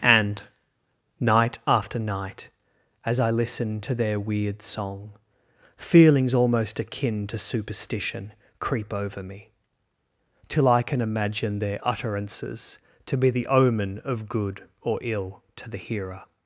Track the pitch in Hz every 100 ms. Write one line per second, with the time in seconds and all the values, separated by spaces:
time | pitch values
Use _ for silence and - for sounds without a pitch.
0 | 123 113 104 107 - _ _ _ _ _
1 | _ _ 117 110 117 - - 117 - 120
2 | 107 98 95 - - _ _ _ _ _
3 | - 120 113 117 113 - 113 107 101 117
4 | 110 104 104 104 104 101 - - 98 98
5 | 104 - _ _ _ _ _ _ - 170
6 | 160 139 131 123 123 117 110 - 104 -
7 | 123 107 104 104 - 117 110 104 - 107
8 | - 110 104 - _ _ - 123 107 104
9 | 101 101 92 98 - _ _ _ _ _
10 | _ _ _ _ _ 156 135 120 120 131
11 | 110 107 104 107 107 104 101 101 - 110
12 | 117 101 101 - - 110 - - _ _
13 | - 135 131 123 - 135 127 110 101 98
14 | 139 117 107 113 101 95 - _ 120 110
15 | 117 107 95 95 _ - - 107 - 110
16 | 95 92 - _